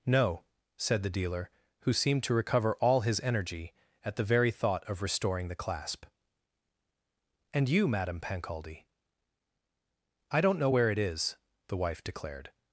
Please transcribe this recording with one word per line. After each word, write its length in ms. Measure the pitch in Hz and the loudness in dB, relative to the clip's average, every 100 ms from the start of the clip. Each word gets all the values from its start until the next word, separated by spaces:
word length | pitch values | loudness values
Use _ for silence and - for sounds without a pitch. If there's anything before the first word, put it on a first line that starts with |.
"No," 380 | - 127 110 87 _ _ _ _ | 4 4 4 0 _ _ _ _
said 260 | - 110 | -2 0
the 60 | 98 | 0
dealer, 400 | 95 90 87 90 _ _ _ | -2 -2 -2 -6 _ _ _
who 120 | - | -2
seemed 300 | 120 - 139 | 0 2 0
to 100 | - | 2
recover 420 | 117 - 127 110 | 0 2 2 2
all 260 | - 117 131 | 2 2 4
his 180 | 110 104 | 2 0
energy 540 | 127 117 90 85 82 _ _ _ | 0 -2 -2 -8 -10 _ _ _
at 120 | 110 | -6
the 80 | 101 | -4
very 280 | 104 120 120 | 2 4 4
thought 360 | - 110 92 - | 2 -2 -2 -4
of 120 | 92 | -4
restoring 460 | 98 - 101 92 90 | -4 -2 -2 -2 -4
the 80 | |
clasp. 500 | 87 - 82 - - - _ _ _ _ _ _ _ _ _ _ _ _ _ _ | -6 -6 -6 -8 -12 -14 _ _ _ _ _ _ _ _ _ _ _ _ _ _
"And 160 | 143 131 | 0 2
you, 180 | 180 190 | 2 2
Madame 320 | 104 90 85 | 0 -2 -6
Pancaldi." 680 | - 92 - 82 80 78 _ _ _ _ _ _ _ _ _ _ _ _ _ _ _ | -6 -6 -6 -10 -10 -16 _ _ _ _ _ _ _ _ _ _ _ _ _ _ _
"I 100 | 151 | 2
don't 180 | 190 185 | 2 2
know 100 | 139 | 2
where 220 | 127 113 | 4 4
it 100 | 104 | 2
is," 380 | 98 80 - - _ _ - | 0 -2 -6 -8 _ _ -8
the 100 | 95 | -2
wife 260 | 87 78 | -2 -4
declared. 480 | - - 78 69 67 _ _ | -10 -8 -10 -10 -16 _ _